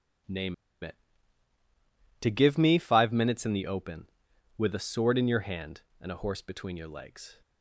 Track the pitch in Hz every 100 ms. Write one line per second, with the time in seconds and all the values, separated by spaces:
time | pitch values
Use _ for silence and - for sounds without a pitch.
0 | _ _ - 95 95 90 _ _ 80 -
1 | _ _ _ _ _ _ _ _ _ _
2 | _ _ 120 104 143 143 160 170 - 113
3 | 117 117 117 117 113 101 92 95 - 82
4 | - _ _ _ _ - 107 98 - -
5 | 117 127 123 120 98 87 76 - _ _
6 | 90 87 101 95 - 90 95 87 80 73
7 | 65 - - - _ _